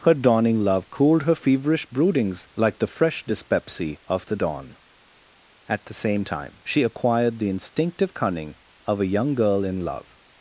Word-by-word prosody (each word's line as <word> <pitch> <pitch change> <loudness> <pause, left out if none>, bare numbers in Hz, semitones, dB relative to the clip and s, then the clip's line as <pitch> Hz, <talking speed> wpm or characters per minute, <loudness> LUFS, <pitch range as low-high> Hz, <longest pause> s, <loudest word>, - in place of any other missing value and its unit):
Her 165 0 +7
dawning 115 -4 +4
love 95 -3 +1
cooled 155 +2 +4
her 165 +2 +4
feverish 145 +2 +1
broodings 120 - 0
like 110 -2 +1
the - - +1
fresh 165 -1 0
dyspepsy 75 -2 -2
of - - -2
the - - -3
dawn. - - -4 0.9
At - - -3
the - - -12
same 105 -2 0
time 100 - -8
she - - +2
acquired 120 -1 +1
the 105 -2 -1
instinctive 165 - -2
cunning 80 -6 -4 0.3
of 105 -1 -1
a 100 - +2
young 105 +10 0
girl 100 -6 +2
in 95 0 -3
love. 85 - -8
115 Hz, 165 wpm, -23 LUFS, 100-145 Hz, 0.9 s, Her